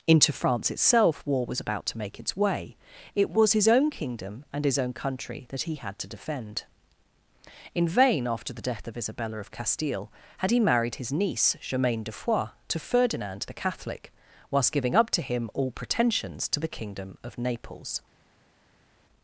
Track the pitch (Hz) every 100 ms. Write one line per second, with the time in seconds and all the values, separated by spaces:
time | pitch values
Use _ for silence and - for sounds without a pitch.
0 | - 160 - - 156 120 - 113 - 233
1 | 196 - - 135 123 123 - 104 - 117
2 | 120 - - - 202 131 90 - - -
3 | - - 196 190 214 214 202 240 294 -
4 | 131 117 98 107 - 147 143 139 127 123
5 | 139 131 - 104 123 175 - 151 107 101
6 | 101 104 - 143 107 104 - _ _ _
7 | _ _ _ _ - - - 170 170 196
8 | 262 165 120 117 - 117 127 113 - 113
9 | 113 104 113 110 101 - 117 - 156 104
10 | 104 - - - 190 240 208 120 117 -
11 | 120 147 196 113 - - - 131 127 113
12 | 110 - - 208 110 _ _ 160 - 247
13 | 247 123 101 95 - - 185 - - -
14 | - _ _ - - 135 - 143 123 165
15 | 226 - 139 123 117 - 131 - - -
16 | 240 - 92 73 - - 160 - 107 98
17 | 95 - 117 - 123 120 - 73 - -
18 | _ _ _ _ _ _ _ _ _ _
19 | _ _